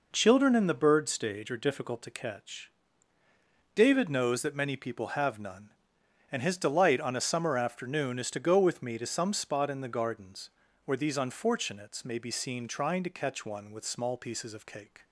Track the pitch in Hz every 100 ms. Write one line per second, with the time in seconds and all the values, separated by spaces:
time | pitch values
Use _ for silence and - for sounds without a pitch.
0 | _ - 208 269 277 233 185 135 147 156
1 | 139 - 113 101 107 120 143 - 127 120
2 | - - 123 98 - - - _ _ _
3 | _ _ _ _ _ _ _ - 247 269
4 | 196 135 123 123 151 139 143 131 127 117
5 | 110 147 143 107 101 92 104 _ _ _
6 | _ _ _ 135 147 180 151 151 185 127
7 | 147 127 - 165 165 127 120 - 123 151
8 | 135 123 120 147 151 190 185 - 123 113
9 | 120 - 185 202 - 143 143 135 131 120
10 | 113 107 95 98 - _ _ _ - 135
11 | 151 139 127 - 226 233 - 101 101 -
12 | 127 117 120 - - 123 117 - 147 180
13 | 175 - 139 - 110 104 104 107 - -
14 | 120 123 123 110 113 107 - 107 104 -
15 | _